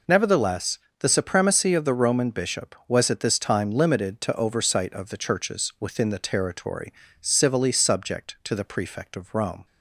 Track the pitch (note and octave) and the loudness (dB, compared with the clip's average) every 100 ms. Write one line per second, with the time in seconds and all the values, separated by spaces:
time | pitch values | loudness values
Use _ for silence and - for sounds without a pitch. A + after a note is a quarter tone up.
0 | - F#3+ G#3+ F3+ G2 F2+ - - _ _ | 4 2 4 2 2 -2 -6 -8 _ _
1 | C3+ - - F#3+ F#3+ G3 F#3+ E3+ D3+ B2 | 0 0 2 2 4 2 2 2 0 2
2 | A#2+ B2 B2 G#2 F2 - - - - B2 | 2 2 0 -4 -6 -8 -10 -20 2 2
3 | - A#2 A#2+ - - G#2+ G#2 A#2 E3 B2 | 4 0 0 0 2 2 2 2 2 2
4 | G2 G2+ - - A2 A2+ - G#2 F#2 G2+ | -2 -4 -4 -2 -2 0 0 0 -2 -8
5 | F#2+ G2+ - F#2+ - F#2 - - G2+ - | -10 -8 -4 -4 -4 -6 -8 -6 -6 -2
6 | A2 G2+ - G#2 F#2 - - - - - | -2 -2 -2 -2 -2 -6 -8 -8 -10 -16
7 | - _ - - C#3+ B2+ C3 - - G2 | -20 _ -2 2 2 2 2 2 2 2
8 | - F2 - - - G#2 G2+ - F2 - | -2 -8 -8 -16 -6 -6 -4 -6 -6 -10
9 | - - F2+ A2 G2+ F2 - _ | -12 -14 -6 -4 -4 -6 -18 _